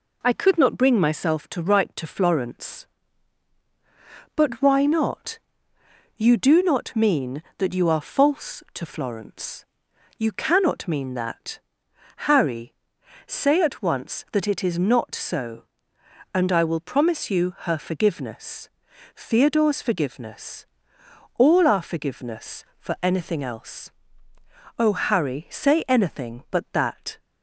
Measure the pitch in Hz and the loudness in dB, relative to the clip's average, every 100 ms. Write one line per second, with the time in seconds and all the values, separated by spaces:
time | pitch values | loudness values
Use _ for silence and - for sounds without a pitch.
0 | _ _ 247 - 381 359 262 180 262 233 | _ _ -2 2 2 4 2 4 2 4
1 | 156 151 170 156 - 175 165 202 - - | 2 0 -2 -2 -4 -6 2 2 0 -6
2 | 160 - 180 160 120 - - - - _ | -12 0 2 2 -2 -10 -16 -16 -20 _
3 | _ _ _ _ _ _ _ _ _ _ | _ _ _ _ _ _ _ _ _ _
4 | - - - - 294 233 277 269 285 330 | -20 -20 -8 0 0 4 2 4 2 2
5 | 202 - - - _ _ _ _ _ _ | 0 -4 -12 -16 _ _ _ _ _ _
6 | _ _ 220 226 254 330 370 277 - 220 | _ _ 2 4 6 4 4 0 -2 0
7 | 220 156 127 135 _ _ 190 185 170 156 | 2 2 -2 -8 _ _ -2 0 2 0
8 | - - 294 277 - - - - 165 - | -2 2 2 2 -12 -16 -16 -12 -10 -6
9 | 127 113 110 - - - _ _ _ _ | -6 -8 -12 -14 -14 -14 _ _ _ _
10 | _ _ 220 - - 359 359 - - 147 | _ _ -4 -4 0 2 2 -2 -4 -4
11 | 131 127 117 - - - _ _ _ _ | -4 -6 -6 -8 -14 -16 _ _ _ _
12 | _ - - 285 160 117 120 _ _ _ | _ -10 2 2 2 -4 -12 _ _ _
13 | _ - - - 277 330 320 - 185 135 | _ -20 -14 -4 0 2 0 -2 -2 -2
14 | - - - 202 208 196 185 170 190 247 | -4 -14 -4 -4 -2 -2 -2 0 2 2
15 | - - - 151 120 113 _ _ _ _ | 0 -10 -6 -6 -6 -10 _ _ _ _
16 | _ - - 190 185 175 165 165 - 277 | _ -20 -6 -2 2 2 2 -2 0 2
17 | 330 320 - 185 180 - - 160 - 160 | 2 0 -2 0 -2 -4 -4 -4 -4 0
18 | 214 - 123 - - - - _ _ - | 0 0 -10 -10 -16 -16 -20 _ _ -20
19 | - - - 226 285 302 302 277 - 185 | -20 -20 -2 2 2 2 0 0 -4 -2
20 | 143 - 113 101 - - _ _ _ _ | -4 -4 -14 -12 -18 -18 _ _ _ _
21 | - - - - 277 349 330 202 - 160 | -20 -20 -20 2 6 6 4 2 -2 -6
22 | 147 - 120 110 - - _ _ - - | -6 -6 -10 -10 -12 -18 _ _ -8 -2
23 | 180 185 - 156 135 113 - - - _ | 0 -2 -2 -6 -4 -8 -14 -20 -20 _
24 | _ - - - - - - - 226 185 | _ -20 -20 -20 -20 -20 -18 -2 0 0
25 | - 196 139 135 - - 277 320 - 254 | 0 0 0 -4 -10 -2 2 2 2 2
26 | 180 - 117 120 - 175 - 160 123 - | 2 -4 -8 -10 -4 -4 -2 -2 -2 -4
27 | - - _ _ | -16 -16 _ _